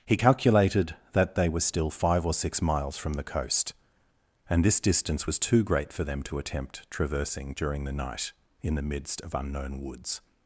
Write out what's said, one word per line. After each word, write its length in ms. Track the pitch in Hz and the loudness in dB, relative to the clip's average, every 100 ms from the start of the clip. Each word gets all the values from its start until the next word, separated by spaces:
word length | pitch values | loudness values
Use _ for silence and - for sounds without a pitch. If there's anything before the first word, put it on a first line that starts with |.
He 120 | - | 2
calculated 800 | 110 123 135 123 107 95 104 85 - _ | 4 6 6 6 6 6 4 0 -4 _
that 220 | 95 92 | 2 2
they 140 | - 85 | 2 2
were 120 | 82 | 2
still 300 | - 87 78 | 0 0 -2
five 340 | - 85 87 | 0 2 2
or 80 | 82 | 0
six 280 | 80 87 - | -2 -2 -2
miles 360 | 85 76 71 - | 0 0 -2 -6
from 180 | 80 | -4
the 80 | 71 | -4
coast, 500 | - 76 64 - - - _ _ _ _ _ _ - | -4 -6 0 -2 -2 -8 _ _ _ _ _ _ 0
and 160 | 85 | 4
this 160 | 92 - | 4 4
distance 460 | 101 87 - 76 | 2 2 0 -4
was 140 | - - | -2 -4
too 260 | - 117 | 4 4
great 280 | 101 76 73 | 4 0 0
for 120 | - | -6
them 180 | 73 71 | -4 -4
to 140 | - 71 | -6 -6
attempt 500 | - 76 67 - - | -4 -6 -6 -14 -14
traversing 640 | - 76 71 71 - 67 | -4 -2 0 -4 -6 -10
during 300 | 69 76 71 | -6 -4 -2
the 80 | 69 | -4
night 400 | 71 65 57 - _ _ _ | -4 -6 -6 -8 _ _ _
in 120 | - | -2
the 80 | 78 | -2
midst 380 | 73 71 71 - | -2 -4 -6 -10
of 120 | 82 | -6
unknown 460 | 73 69 69 67 67 | -6 -4 -6 -6 -8
woods. 400 | 67 - - - _ _ | -10 -10 -10 -10 _ _